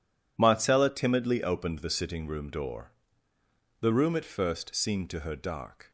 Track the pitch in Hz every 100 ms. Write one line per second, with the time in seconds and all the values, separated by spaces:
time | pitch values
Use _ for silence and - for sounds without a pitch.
0 | _ _ _ - 113 110 - 135 139 139
1 | 127 127 120 123 - 90 87 78 82 -
2 | 82 82 76 76 73 76 67 57 - _
3 | _ _ _ _ _ _ _ _ 113 117
4 | 160 165 - - 90 82 - - - 101
5 | 87 87 78 73 90 78 57 _ -